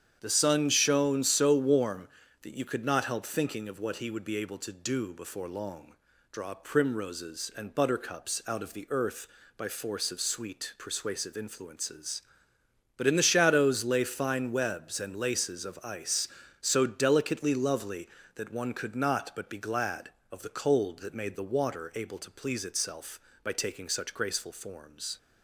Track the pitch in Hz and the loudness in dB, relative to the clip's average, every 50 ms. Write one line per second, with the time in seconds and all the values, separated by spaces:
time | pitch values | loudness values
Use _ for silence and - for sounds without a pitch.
0 | _ _ _ _ - 107 - - 156 151 151 147 147 143 135 - - 147 143 143 | _ _ _ _ -4 2 4 6 6 6 6 6 6 4 4 4 6 6 6 6
1 | 143 143 139 139 131 - - - 143 143 147 139 131 135 143 135 123 110 98 92 | 6 4 4 2 2 2 4 6 8 8 8 6 8 6 6 6 6 2 -2 -6
2 | 90 - - - - _ _ _ - - - 135 123 - - 120 110 139 139 131 | -10 -16 -20 -20 -20 _ _ _ -14 -12 -8 -8 -6 -4 -4 -2 0 2 2 2
3 | - - 123 110 - - - 160 151 135 - 110 107 104 95 92 104 110 101 - | 2 0 -4 -4 -4 -4 -2 0 0 0 -2 -6 -8 -8 -8 -4 -4 -4 -4 -4
4 | 120 117 110 110 95 107 107 104 107 92 98 95 - - 98 90 87 104 131 131 | -4 -4 -4 -6 -4 -4 -2 -2 -2 -4 -8 -10 -10 -12 -12 -8 -4 -2 -2 0
5 | 110 92 85 80 87 - - 101 92 87 87 101 104 98 90 78 73 76 - _ | -2 -4 -6 -12 -12 -10 -8 -6 -6 -6 -6 -6 -6 -6 -8 -10 -16 -20 -20 _
6 | _ _ _ _ _ _ - 107 95 95 98 - - - - 147 143 135 120 110 | _ _ _ _ _ _ -10 -8 -8 -8 -8 -10 -12 2 4 4 4 4 0 -2
7 | 101 92 87 87 87 82 80 - - - - - 107 95 - - 139 127 123 - | -4 -6 -8 -10 -10 -10 -8 -8 -10 -8 -8 -10 -12 -4 0 2 2 2 2 -2
8 | - - 87 82 - - - - - - 117 107 101 95 - 104 - _ 143 135 | -2 -8 -12 -10 -6 -6 -6 -4 -4 -4 -4 -4 -4 -8 -8 -12 -6 _ -2 0
9 | 120 104 - - - - - - - - _ - 117 98 - - - 113 104 95 | 0 -2 -4 -8 -14 -16 -18 -20 -20 -20 _ -10 -8 -8 -6 -6 -6 -6 -4 -2
10 | - - 92 87 - - - - 117 101 92 _ - - - - - 101 - - | -2 -4 -4 -2 -2 -2 -2 -4 -6 -10 -8 _ -10 -10 -10 -12 -8 -6 -6 -4
11 | - 107 95 - - 92 - 110 107 104 - - 95 85 78 - - - - 76 | -4 -4 -4 -4 -6 -6 -6 -8 -8 -8 -10 -12 -14 -14 -8 -8 -8 -8 -8 -10
12 | 76 - - - _ _ _ _ _ _ _ _ _ _ _ _ _ _ _ - | -8 -8 -8 -8 _ _ _ _ _ _ _ _ _ _ _ _ _ _ _ 2
13 | 123 135 151 175 165 - - 175 170 165 156 147 143 139 127 113 117 120 127 127 | 2 4 6 6 6 6 8 8 8 8 8 8 6 6 4 2 0 2 2 2
14 | 123 123 - - 139 135 131 131 127 120 113 131 127 113 98 82 78 78 - - | 2 0 -2 -2 -2 0 0 0 -2 0 0 0 0 0 -2 -4 -8 -8 -6 -6
15 | 101 98 95 101 120 127 123 - - - 90 82 87 98 90 - - 117 104 87 | -6 -6 -6 -4 -2 0 0 0 -2 -2 -6 -8 -8 -10 -10 -10 -10 -10 -10 -8
16 | 80 - - - - - - - - - - _ - - - 135 131 120 107 - | -4 -2 0 0 -2 -4 -8 -20 -20 -20 -20 _ -2 2 4 4 4 2 2 2
17 | 135 131 147 151 147 - 160 - 147 147 139 127 127 139 139 117 107 101 98 87 | 4 6 6 6 4 2 -4 0 0 0 2 2 2 0 0 0 -2 -6 -8 -10
18 | 85 - - - - - _ - 110 101 104 117 123 123 117 - - 110 104 127 | -10 -14 -18 -20 -20 -20 _ -10 -10 -8 -6 -6 -4 -4 -4 -6 -8 -6 -2 0
19 | 135 143 135 110 - - - 110 101 - 113 101 98 107 113 120 120 104 87 80 | 2 2 2 0 -2 -6 -10 -10 -10 -8 -10 -10 -6 -4 -2 -2 -2 -2 -4 -8
20 | - - _ _ _ _ - 98 - 107 _ - - 143 143 127 104 92 85 82 | -12 -18 _ _ _ _ -14 -12 -12 -10 _ -2 2 4 4 4 4 0 -4 -10
21 | 98 101 - 110 107 101 98 - 98 95 113 143 139 127 107 85 82 82 - 113 | -12 -10 -8 -6 -6 -6 -6 -6 -6 -2 0 0 0 0 -2 -6 -10 -8 -6 -6
22 | 110 92 101 90 - - - - - 139 127 110 98 90 - - - 92 80 82 | -6 -6 -8 -12 -12 -16 -16 -8 -4 -4 -4 -4 -4 -4 -2 -2 -2 -2 -6 -12
23 | - - - - _ - - _ _ 104 - - - 101 - - 92 85 - - | -12 -14 -14 -16 _ -20 -20 _ _ -4 -4 -2 -2 -4 -6 -8 -6 -4 -4 -4
24 | 90 - - - 110 98 - - - 85 82 - - 101 92 80 76 76 76 73 | -4 -8 -4 -4 -2 -2 -2 -4 -4 -6 -14 -12 -12 -12 -12 -12 -16 -18 -14 -10
25 | - - - - _ _ _ _ | -8 -8 -8 -10 _ _ _ _